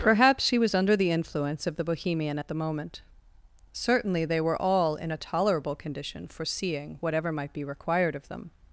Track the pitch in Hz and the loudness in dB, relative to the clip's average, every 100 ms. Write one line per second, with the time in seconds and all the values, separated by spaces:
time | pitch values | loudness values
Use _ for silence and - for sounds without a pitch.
0 | 220 214 262 262 - 240 226 185 190 208 | 4 6 6 6 2 2 4 4 4 4
1 | 180 165 165 151 143 151 175 151 160 165 | 4 2 0 -2 -2 -2 -4 -4 -4 -2
2 | 180 165 151 147 147 156 160 151 160 - | -2 -2 -2 -4 -6 -4 -4 -4 -8 -14
3 | - - - - - - - - - 247 | -20 -20 -20 -20 -20 -20 -16 -6 2 2
4 | 202 175 160 165 160 160 185 190 165 151 | 2 0 2 2 2 2 2 4 2 0
5 | 160 156 - 165 208 165 147 143 156 139 | -6 -6 -4 0 2 2 -2 -6 -8 -8
6 | 143 - - - 160 - 185 147 147 151 | -8 -10 -14 -8 -8 -4 -4 -4 -8 -6
7 | 165 156 165 151 143 - 143 139 - 175 | -2 -2 -2 -4 -6 -8 -8 -8 -2 2
8 | 175 143 - - 165 _ - | 0 -2 -12 -14 -14 _ -20